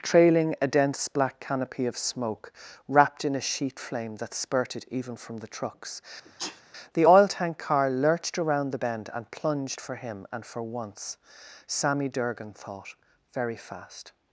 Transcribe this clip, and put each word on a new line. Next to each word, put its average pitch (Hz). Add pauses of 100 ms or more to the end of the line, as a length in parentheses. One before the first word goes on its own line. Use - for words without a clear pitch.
Trailing 165
a 143
dense 139
black 135
canopy 131
of 120
smoke, - (360)
wrapped 143
in 139
a 131
sheet -
flame 113
that 110
spurted -
even 123
from 117
the 110
trucks, - (920)
the 165
oil 185
tank 170
car 139
lurched 147
around 143
the 127
bend 113
and 117
plunged 143
for -
him 107
and 117
for -
once, 113 (500)
Sammy 143
Durgan 120
thought 98 (380)
very 120
fast. - (200)